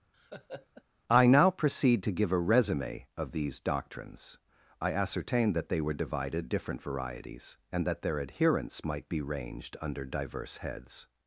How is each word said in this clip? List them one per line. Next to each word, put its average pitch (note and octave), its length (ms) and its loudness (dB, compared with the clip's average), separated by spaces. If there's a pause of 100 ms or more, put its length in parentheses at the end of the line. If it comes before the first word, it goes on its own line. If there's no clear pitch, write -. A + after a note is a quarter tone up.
(1080)
I B2 160 8
now C#3+ 260 8
proceed B2 520 2
to A2+ 80 0
give F2+ 200 0
a F2+ 80 4
resume E2+ 680 2 (100)
of C#2+ 160 -4
these D2 300 -4
doctrines. A1+ 760 -6 (420)
I E2+ 120 0
ascertained G2 640 0
that D#2+ 140 0
they F2 100 2
were D2+ 140 0
divided D2 540 -4
different D#2 380 -4
varieties, B1 800 -8 (120)
and F2 160 0
that E2+ 140 0
their D#2+ 180 0
adherents D2 640 0
might D2 240 -4
be D#2 140 -2
ranged C2 600 -6
under C#2 240 -4
diverse C2 520 -6
heads. B1 500 -10 (180)